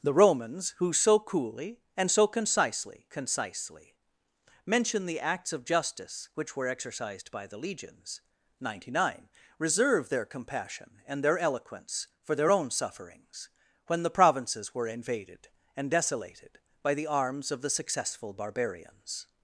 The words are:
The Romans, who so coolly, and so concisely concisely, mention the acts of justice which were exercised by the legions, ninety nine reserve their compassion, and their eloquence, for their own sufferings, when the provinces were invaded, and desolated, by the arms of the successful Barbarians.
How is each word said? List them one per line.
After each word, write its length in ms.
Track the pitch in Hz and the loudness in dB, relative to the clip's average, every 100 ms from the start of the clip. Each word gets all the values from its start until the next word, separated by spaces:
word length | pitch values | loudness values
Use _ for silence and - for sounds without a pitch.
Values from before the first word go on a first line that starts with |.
The 100 | 147 | 4
Romans, 600 | 143 202 139 113 165 180 - | 8 8 6 -4 -8 -8 -2
who 140 | 175 | 0
so 260 | 160 220 214 | 4 6 4
coolly, 600 | 214 180 117 110 175 233 _ | 4 -2 -2 -6 -12 -14 _
and 140 | - 185 | -2 2
so 160 | - | 4
concisely 800 | 208 226 214 - 135 - - - _ | 4 2 0 2 2 -2 -10 -14 _
concisely, 840 | - 131 - 104 - - 78 78 _ _ _ _ _ _ - | -8 -4 -2 -4 -6 -12 -14 -20 _ _ _ _ _ _ -16
mention 400 | - 240 233 214 | 0 0 2 -2
the 140 | 180 160 | -4 -4
acts 340 | 147 180 - | -2 -2 -4
of 100 | 151 | -8
justice 680 | 123 170 - - 90 - - | 0 0 0 -10 -14 -14 -12
which 220 | - 151 | -8 -6
were 120 | - 127 | -4 -4
exercised 640 | 127 127 - 110 95 - | -4 -8 -8 -8 -8 -10
by 160 | 107 | -12
the 140 | 98 104 | -10 -10
legions, 640 | 170 180 90 - - - _ _ _ _ | -8 -8 -14 -18 -16 -16 _ _ _ _
ninety 420 | 123 101 123 147 | -8 -6 -4 0
nine 280 | 175 - - _ - _ | 0 -2 -18 _ -20 _
reserve 500 | 160 185 277 214 123 | 0 2 4 4 2
their 160 | 131 | -2
compassion, 680 | 104 127 117 135 95 - - - | -2 -8 -8 -8 -8 -12 -16 -20
and 180 | - 139 | -8 2
their 140 | 143 170 | 2 4
eloquence, 720 | 165 123 - 95 - - - _ | 2 0 -6 -14 -8 -8 -8 _
for 100 | - | -4
their 180 | 147 156 | 2 6
own 200 | 196 135 | 4 4
sufferings, 800 | - 110 - 87 - _ - - _ _ _ - | -4 -4 -8 -18 -18 _ -18 -18 _ _ _ -4
when 140 | 170 | -2
the 80 | 165 | 0
provinces 640 | 165 175 135 120 113 101 | 8 8 8 -4 -8 -8
were 140 | 123 117 | -4 -4
invaded, 600 | 113 117 117 90 87 - _ _ - | -4 -4 -4 -6 -18 -20 _ _ -8
and 140 | 139 | 0
desolated, 680 | 165 165 127 92 - - _ _ _ | 0 0 -4 -6 -14 -20 _ _ _
by 120 | 143 | -2
the 140 | 147 151 | -2 0
arms 440 | 143 127 139 135 | 0 0 -4 -6
of 80 | 135 | -4
the 100 | 139 | -2
successful 640 | - - - - - 107 | -4 -2 -4 -6 -8 -10
Barbarians. 920 | 98 104 113 117 87 - _ - - - _ | -8 -6 -2 -2 -4 -16 _ -12 -12 -14 _